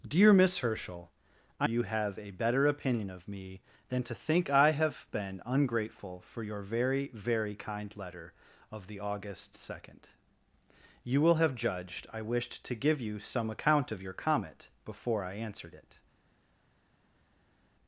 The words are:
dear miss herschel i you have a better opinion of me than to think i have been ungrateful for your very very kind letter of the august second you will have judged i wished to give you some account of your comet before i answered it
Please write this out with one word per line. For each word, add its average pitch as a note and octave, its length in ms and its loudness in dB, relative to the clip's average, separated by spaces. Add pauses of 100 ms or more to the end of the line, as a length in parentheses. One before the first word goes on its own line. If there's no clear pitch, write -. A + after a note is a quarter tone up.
dear G3 260 8
miss F#3 240 8
herschel F#2 540 -4 (480)
i C#3 100 2
you A#2 200 0
have G#2+ 360 -2
a G#2 120 -10
better A#2+ 360 0
opinion B2 420 0
of F#2 180 -10
me F#2+ 360 -10 (260)
than B2+ 140 -2
to A#2+ 120 -6
think F3 360 0
i D3 220 8
have D3 380 -2
been G2 360 -4
ungrateful A2+ 800 -2
for - 160 -8
your G#2 180 -6
very B2+ 540 -2
very G#2+ 400 0
kind G#2 420 -6
letter F2 380 -10 (360)
of G2+ 160 -10
the G#2 120 -10
august G2+ 580 -6
second - 540 -12 (920)
you C3 200 2
will E3 140 8
have D#3 180 2
judged F#2+ 580 -4
i A2 80 -6
wished A#2 460 -4
to B2 80 -4
give C#3 260 2
you G#2+ 180 -4
some A2 300 -2
account D3 420 2
of F#2+ 120 -6
your F#2+ 100 -8
comet G#2+ 560 -2 (160)
before G#2+ 400 -2
i F#2 100 -6
answered G#2 380 -8
it - 280 -20 (1900)